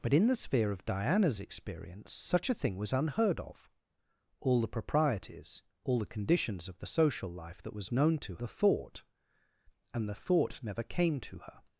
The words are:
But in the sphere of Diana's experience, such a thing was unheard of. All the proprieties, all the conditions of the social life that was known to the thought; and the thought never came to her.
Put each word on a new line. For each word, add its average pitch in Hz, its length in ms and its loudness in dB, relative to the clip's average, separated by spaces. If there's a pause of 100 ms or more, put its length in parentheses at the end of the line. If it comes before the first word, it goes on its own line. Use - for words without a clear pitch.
But 123 120 2
in 185 140 6
the 254 80 2
sphere 110 360 2
of 95 140 -6
Diana's 120 540 2
experience, 87 720 -8
such - 380 2
a 254 60 2
thing 95 220 -2
was 104 140 0
unheard 156 480 0
of. - 300 -14 (680)
All 127 200 2
the 113 80 0
proprieties, 113 960 -2 (220)
all 123 160 2
the 107 60 0
conditions 104 640 0
of 92 120 -12
the - 80 -2
social 147 420 2
life 87 320 -12
that - 120 -8
was 104 180 -2
known 147 280 4
to 87 180 -4
the 117 100 -6
thought; - 560 0 (920)
and 113 140 -2
the 104 80 -4
thought - 480 0
never 110 200 -4
came 165 380 0
to - 180 -12
her. - 240 -18 (160)